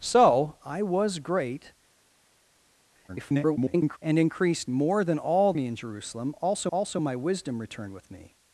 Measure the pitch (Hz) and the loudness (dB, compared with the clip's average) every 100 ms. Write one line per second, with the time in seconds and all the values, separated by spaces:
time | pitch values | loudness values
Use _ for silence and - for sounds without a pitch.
0 | - 240 220 123 147 - 135 160 208 180 | 4 8 8 8 0 -6 -10 -4 0 0
1 | 214 175 139 185 127 135 - _ _ _ | 0 -2 -2 -2 -2 -8 -14 _ _ _
2 | _ _ _ _ _ _ _ _ _ _ | _ _ _ _ _ _ _ _ _ _
3 | - 92 - 143 151 151 127 175 151 - | -14 -14 0 2 2 0 0 0 0 -2
4 | 160 156 160 - 180 165 - 127 147 208 | 0 2 2 2 0 0 -2 0 2 2
5 | 175 151 127 180 202 165 123 113 117 104 | 0 -2 0 2 2 2 -4 -6 -10 -12
6 | - 113 127 147 175 202 185 175 208 180 | -12 -8 -8 -4 -4 -2 -4 -4 -4 -4
7 | 151 127 151 190 - 117 110 - 101 95 | -4 -2 -4 -4 -4 -8 -8 -10 -12 -14
8 | _ 92 85 _ _ | _ -20 -20 _ _